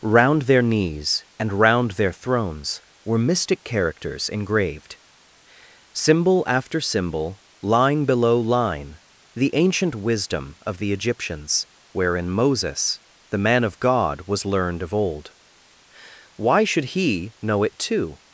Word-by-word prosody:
Round 120 +7 +5
their 130 -1 +5
knees 95 -11 0
and 110 -2 -3
round 110 +3 +4
their 100 -1 0
thrones 90 - -3 0.2
were 115 +2 0
mystic 175 +9 +1
characters - - -3
engraved, 100 -6 -3 1.0
symbol 170 +4 +4
after 130 +6 -1
symbol, 85 - -2 0.2
line 130 +8 +3
below 120 -3 +3
line 105 -11 -1 0.4
the 135 +4 0
ancient 175 +2 +2
wisdom 100 - -3
of 105 -4 -6
the 100 0 -3
Egyptians, 95 -8 -1 0.2
wherein 90 -1 -1
Moses 115 +3 +1 0.3
the 105 - -3
man 115 +5 +4
of 105 -5 -3
God 125 -2 +1
was 100 0 -1
learned 90 -4 -2
of - - -8
old 100 -8 -3 1.1
why 210 +2 +4
should 165 -8 -1
he 110 - -1
know 105 -1 0
it - - -3
too? - - -2
110 Hz, 130 wpm, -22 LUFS, 95-125 Hz, 1.1 s, Round